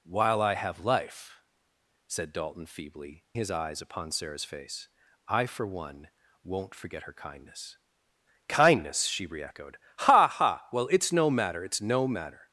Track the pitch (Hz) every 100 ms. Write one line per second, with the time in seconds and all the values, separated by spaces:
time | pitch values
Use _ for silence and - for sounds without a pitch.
0 | 82 95 113 110 107 98 95 87 98 123
1 | - - - - _ _ _ _ _ _
2 | _ - 80 85 78 78 80 - 76 76
3 | 73 78 _ 117 101 85 80 76 80 -
4 | 80 - 80 73 - 73 69 - - _
5 | _ _ - 110 127 - 107 92 76 71
6 | 76 _ _ _ 87 95 95 - 87 80
7 | - - 76 71 62 - - - _ _
8 | _ _ _ _ - - 160 127 76 -
9 | - - 87 78 71 - 69 - _ -
10 | - 254 156 - 135 - - 123 127 185
11 | - 170 156 123 98 85 92 - 104 127
12 | 131 101 76 62 -